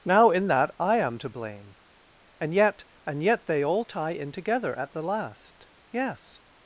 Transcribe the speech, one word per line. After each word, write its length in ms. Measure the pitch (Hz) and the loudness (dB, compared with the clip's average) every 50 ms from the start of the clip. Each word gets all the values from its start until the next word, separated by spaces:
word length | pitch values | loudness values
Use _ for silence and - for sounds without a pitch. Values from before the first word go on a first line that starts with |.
| _ | _
Now 280 | 165 185 208 233 214 | 4 6 8 8 8
in 160 | 170 185 196 | 6 4 2
that 260 | 190 143 127 143 151 - - | 2 2 2 2 0 0 -4
I 180 | 165 190 226 | 0 0 2
am 200 | 233 175 127 117 113 | 0 0 -2 -4 -6
to 100 | - 127 | -10 -10
blame, 460 | 101 127 113 107 104 101 101 101 98 _ _ _ _ _ _ _ _ _ _ _ _ _ | -10 -8 -10 -10 -12 -14 -18 -20 -20 _ _ _ _ _ _ _ _ _ _ _ _ _
and 140 | 165 151 170 | -6 0 4
yet 320 | 196 214 208 - - - _ _ - _ | 4 4 4 2 -2 -20 _ _ -12 _
and 180 | 160 143 147 156 | -8 -6 0 2
yet 220 | 202 240 - - | 2 2 2 0
they 160 | - 160 147 143 | -2 0 0 2
all 220 | 147 175 214 233 | 0 0 0 -2
tie 260 | - - 190 156 160 | -4 -6 -6 -4 -4
in 200 | 170 - 143 147 | -6 -6 -10 -10
together 460 | 139 190 165 208 226 254 226 139 120 | -10 -8 -4 -2 -2 -2 -2 -4 -4
at 160 | 123 135 - - | -4 -8 -8 -8
the 100 | 160 160 | -8 -4
last; 640 | 175 202 220 185 113 101 - - - - _ - - _ _ _ _ | -4 -4 -4 -6 -8 -12 -16 -20 -20 -20 _ -20 -20 _ _ _ _
yes!" 500 | - 240 269 240 143 - - - - - _ _ _ _ _ | -6 -4 -4 -4 -6 -10 -12 -14 -14 -16 _ _ _ _ _